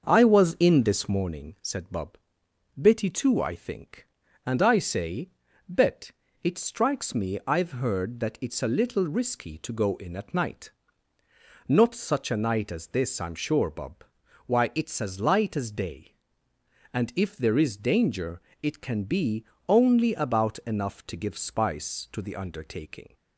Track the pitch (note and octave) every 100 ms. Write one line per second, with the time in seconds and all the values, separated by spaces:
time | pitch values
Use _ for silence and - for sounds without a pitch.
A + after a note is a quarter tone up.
0 | - F#3 A#3+ G#3 F3 E3 F3 D#3 G#2+ G2+
1 | - G2 F#2 D#2 D2 - - F#2+ E2+ E2+
2 | D2+ _ _ _ _ _ _ - F3+ A3
3 | F#3+ - C4+ A3+ C#2 F2 - - - -
4 | _ _ _ _ - B2+ G#3+ A3+ - G2+
5 | E2 G2 F3+ _ _ _ - F#3 G#3 -
6 | - _ _ _ F3 F3+ - - B3 C#4+
7 | - A#2+ F#2+ G2 - D#3+ F3 B2 B2 F#2+
8 | G2 A#2+ A2+ - A#2+ - A#2 C#3+ B3 -
9 | F3 F3+ A#3+ - E2+ D#2 - A2+ G#2 F2+
10 | F#2 F2+ - F3+ C#3+ - - _ _ _
11 | _ _ _ _ _ - - D#3 A#3 -
12 | - C#3+ - A2 A2+ A2+ G2+ E2 - B2
13 | B2+ - E2+ E2 - D3+ F2 D#2 C#2 -
14 | - _ _ _ - A#2+ A#2+ D#3 D#3 -
15 | G2+ F#2 A#2 G3+ G3+ D3 A#2 G#2 F#2 C#2
16 | - _ _ _ _ _ _ _ _ B2
17 | A#2+ - G3+ - A#2 A#2+ D3+ G2+ A2 G3+
18 | G#3 F#2 E2 E2+ _ _ D3 - - A2
19 | G2+ F#3+ C#3 A2 - _ - G#3+ B3+ A#3+
20 | A#3 - C3+ A2+ A2 - - G#2+ G2 -
21 | - F2+ G2+ - - - G#2+ D2+ - -
22 | - - G2 F#2+ F#2 D#2+ - F2+ D#2 -
23 | - _ _